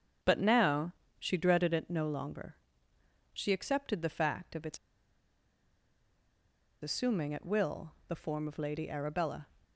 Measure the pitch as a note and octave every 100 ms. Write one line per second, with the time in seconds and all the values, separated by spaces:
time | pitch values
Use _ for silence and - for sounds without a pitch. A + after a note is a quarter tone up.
0 | _ _ - - G3+ A#3+ F3 D3 E3+ -
1 | _ _ - F3 F3+ F3 F3 D#3+ - E3+
2 | D#3 C#3+ C#3 D3 - - _ _ _ _
3 | _ _ _ - - F#3+ - C#4 - F#3
4 | D#3+ - D3+ - - D#3+ D#3 - _ _
5 | _ _ _ _ _ _ _ _ _ _
6 | _ _ _ _ _ _ _ _ D3+ -
7 | B3 G3+ D3 D3 - G#3 D#3 - D#3 -
8 | _ E3 - D3+ D3+ D3 D3 D3+ D#3 D3
9 | D3 D#3 D#3+ C#3 D3 - _